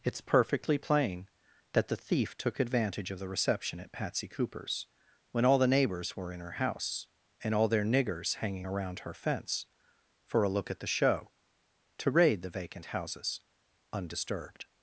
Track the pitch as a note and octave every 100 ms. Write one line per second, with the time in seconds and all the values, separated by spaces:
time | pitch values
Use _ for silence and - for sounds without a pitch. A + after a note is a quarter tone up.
0 | - - - C3+ A#2 C3 - C#3+ - D3
1 | A#2+ F2+ F#2+ _ _ _ _ A#2+ - A2
2 | - D#3+ G#2+ - B2 - A#2+ A#2+ G#2+ G2+
3 | F#2+ F#2+ F#2+ F#2+ - G#2+ - F2 F2 -
4 | G2 - G2 - B2 - - - - _
5 | _ _ _ A#2+ B2 C3+ B2+ C#3 B2+ F2+
6 | F2 - F2+ F2+ F2 F2 B2+ - - -
7 | - _ _ _ A2 G#2+ A2 A2 G#2 C3
8 | A#2+ E2+ G2 - G#2 F#2+ F#2 G2 F#2 F2+
9 | - - D3+ B2+ - - - _ _ _
10 | _ _ _ A#2 G2+ G2 - - G2+ -
11 | C3+ F#2 - _ _ _ _ _ _ -
12 | - C#3+ E3 G2+ F2+ F#2 F2 F#2 - G2+
13 | E2 - - - _ _ _ _ _ G2+
14 | F2 E2 - F#2+ D2 - - _